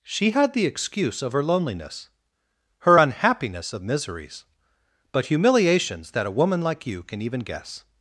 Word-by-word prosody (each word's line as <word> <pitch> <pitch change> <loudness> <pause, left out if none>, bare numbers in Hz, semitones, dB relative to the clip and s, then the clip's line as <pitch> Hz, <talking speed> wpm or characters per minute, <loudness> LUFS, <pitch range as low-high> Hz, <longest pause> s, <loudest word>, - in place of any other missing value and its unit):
"She 215 +2 0
had 280 +3 +2
the 235 -8 +1
excuse 195 -8 -3
of 130 -2 -5
her 140 0 +1
loneliness, 145 - -3 0.7
her 175 -1 +8
unhappiness 120 - +2
of 110 - -9
miseries 100 - -7 0.7
but 130 -1 -1
humiliations 170 - +2
that 100 - -2
a - - -6
woman 170 - +1
like 165 -2 -4
you 100 -8 -8
can 105 +4 -10
even 120 +2 -5
guess. 120 - -10
140 Hz, 155 wpm, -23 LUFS, -, 0.7 s, her